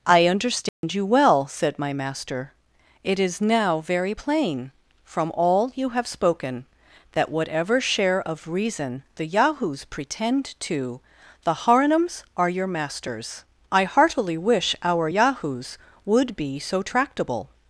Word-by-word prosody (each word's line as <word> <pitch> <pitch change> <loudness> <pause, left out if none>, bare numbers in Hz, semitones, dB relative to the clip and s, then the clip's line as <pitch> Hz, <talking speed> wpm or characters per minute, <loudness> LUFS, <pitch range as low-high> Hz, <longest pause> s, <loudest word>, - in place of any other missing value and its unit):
"I 175 -1 +8
understand 190 -3 -1
you 200 0 -1
well," 245 - +6
said 145 - -2
my 145 -1 -3
master: 135 -1 -6 0.5
"it 195 +1 0
is 185 -1 0
now 210 -7 +2
very 180 +5 -1
plain, 215 - -2 0.3
from 165 -1 -3
all 190 +9 +3
you 265 -1 -2
have 245 -1 -2
spoken, 140 - -2 0.4
that - - 0
whatever 160 - 0
share 190 -6 +2
of 160 -1 -8
reason 160 - -4
the 160 - -4
Yahoos 215 - +1
pretend 225 - -3
to, 130 -7 -5 0.4
the 165 - +2
Houyhnhnms 290 - +3
are 175 0 +3
your 185 +1 -2
masters; 135 -8 -6 0.3
I 190 0 +6
heartily 255 - +3
wish 190 0 +2
our 170 -2 +1
Yahoos 160 - 0 0.3
would 235 +2 +2
be 140 -3 -5
so 185 +6 -2
tractable." 255 +6 -2
180 Hz, 135 wpm, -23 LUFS, 155-230 Hz, 0.5 s, I